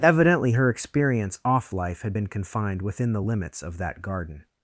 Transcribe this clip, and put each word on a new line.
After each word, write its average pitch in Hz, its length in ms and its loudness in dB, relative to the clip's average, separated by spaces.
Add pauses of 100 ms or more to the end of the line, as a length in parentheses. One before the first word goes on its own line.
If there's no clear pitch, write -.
Evidently 160 500 6
her 127 160 4
experience 120 760 0
off 127 260 2
life 90 300 -4
had 101 140 -4
been 104 160 -2
confined 101 540 -4
within 113 320 -2
the 101 80 -2
limits 98 440 -4
of 85 140 -10
that 87 240 -8
garden. 85 440 -8 (180)